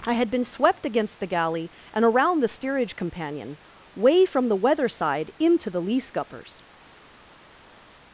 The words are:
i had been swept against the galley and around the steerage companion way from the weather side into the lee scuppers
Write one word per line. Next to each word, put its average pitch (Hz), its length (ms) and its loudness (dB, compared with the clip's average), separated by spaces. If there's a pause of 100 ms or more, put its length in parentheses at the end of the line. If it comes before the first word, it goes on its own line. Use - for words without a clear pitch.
i 320 80 0
had 233 180 0
been 247 120 0
swept 302 420 0
against 214 340 -2
the 196 80 -6
galley 165 420 -2 (240)
and 214 100 2
around 269 360 4
the 240 80 2
steerage 262 500 -2
companion 151 640 -8 (360)
way 294 300 6
from 262 260 2
the 208 80 2
weather 247 320 2
side 156 500 -2
into 320 320 2
the 175 120 -4
lee 220 180 0
scuppers - 640 -10 (1500)